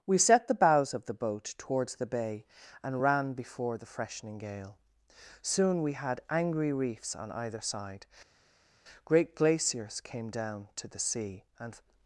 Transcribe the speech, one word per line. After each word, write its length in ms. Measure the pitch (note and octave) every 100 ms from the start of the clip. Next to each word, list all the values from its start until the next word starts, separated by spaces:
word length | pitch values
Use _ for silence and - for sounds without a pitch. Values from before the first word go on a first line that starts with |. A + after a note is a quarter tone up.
| -
We 100 | F#3+
set 300 | - A#3 A#3+
the 80 |
bows 380 | A3+ F3 D3+ C3+
of 120 | A#2
the 80 | -
boat 400 | G#2 A2+ G#2 - -
towards 380 | - C3 B2+
the 120 | - A#2
bay 380 | A#2+ A2 G#2+ - - - -
and 200 | C3+ C3
ran 320 | C3+ C#3+ C#3
before 440 | C3 A#2 - A#2+ A2+
the 80 | A2+
freshening 520 | - A2 - A2 G#2+
gale. 400 | G#2 G2+ G2 G#2 _ _ _ - - -
Soon 400 | - - F#3+ F3+
we 120 | D3+
had 280 | C3+ C#3 B2 -
angry 420 | E3+ F3 D#3+ D3+
reefs 440 | C#3 B2+ A2 - -
on 160 | G#2+
either 280 | A2+ A#2 G#2+
side. 460 | - G#2+ G2 G2 - - - _ _ _ _ _ - -
Great 300 | - D#3+ E3+
glaciers 680 | - D#3 D#3+ - A#2+ G#2+ -
came 300 | - A#2+ A2+
down 380 | A2+ A2 G#2 G2+ -
to 120 | A2
the 120 | G#2
sea 440 | - A#2+ G#2 F#2+ _ _
and 220 | A#2 A2 _ _